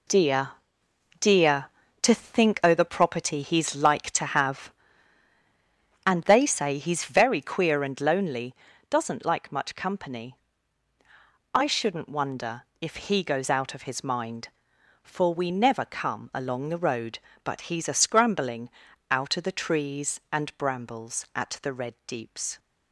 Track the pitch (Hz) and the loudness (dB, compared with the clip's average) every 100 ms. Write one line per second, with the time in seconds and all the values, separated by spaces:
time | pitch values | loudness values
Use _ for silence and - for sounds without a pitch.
0 | _ 202 151 135 135 - _ _ _ _ | _ 4 4 2 -2 -10 _ _ _ _
1 | _ _ 214 196 156 139 - _ _ _ | _ _ 4 6 6 4 -4 _ _ _
2 | - 226 - - 220 202 175 170 170 - | 2 2 2 4 4 6 4 4 2 4
3 | 175 170 - 147 143 165 156 143 147 147 | 2 2 -4 -6 0 0 0 2 4 4
4 | - - 147 151 135 139 - _ _ _ | -2 -4 0 0 0 -4 -14 _ _ _
5 | _ _ _ _ _ _ _ _ _ _ | _ _ _ _ _ _ _ _ _ _
6 | 190 175 160 214 285 - 143 143 165 170 | 0 0 6 6 6 0 -2 -2 -2 -4
7 | - 156 240 180 - - 175 147 139 135 | 0 4 4 2 -4 0 2 2 0 0
8 | 143 180 185 120 123 _ _ _ _ 294 | 0 2 0 -4 -8 _ _ _ _ -2
9 | - 139 160 165 - 139 - - 190 196 | -2 -4 -2 -2 -4 -8 -8 -6 -6 -6
10 | - 120 120 - _ _ _ _ _ _ | -8 -12 -12 -18 _ _ _ _ _ _
11 | _ - _ _ _ 254 285 - 220 165 | _ -20 _ _ _ 0 2 0 -2 -4
12 | - 147 139 131 117 117 _ _ 165 - | -6 -4 -4 -4 -8 -10 _ _ -12 -10
13 | - 202 170 139 131 135 131 139 - 123 | -2 -2 0 -2 0 -2 -2 -10 -10 -8
14 | 139 123 113 117 - _ _ _ _ _ | -4 -4 -4 -10 -14 _ _ _ _ _
15 | - - 175 170 175 185 247 254 117 - | -20 0 0 2 -2 2 2 2 -6 -4
16 | 135 110 120 127 131 127 147 170 170 120 | -6 -6 -8 -8 -4 -4 -4 -2 -2 -2
17 | 113 - _ _ - - - 170 - 139 | -6 -12 _ _ -10 -10 -8 -6 -4 0
18 | - 220 233 180 127 117 120 - - _ | 4 4 4 0 -4 -6 -12 -18 -20 _
19 | _ 131 139 - 190 - - 160 143 143 | _ -2 -2 -4 -4 -6 -2 -2 -2 -6
20 | 143 - _ 151 147 _ 139 127 117 117 | -6 -8 _ -4 -4 _ -4 -4 -10 -12
21 | 113 - - 120 - - 143 127 120 - | -8 -10 -8 -8 -6 -6 -8 -6 -10 -10
22 | - 120 113 - - - _ _ _ | -12 -12 -12 -10 -10 -10 _ _ _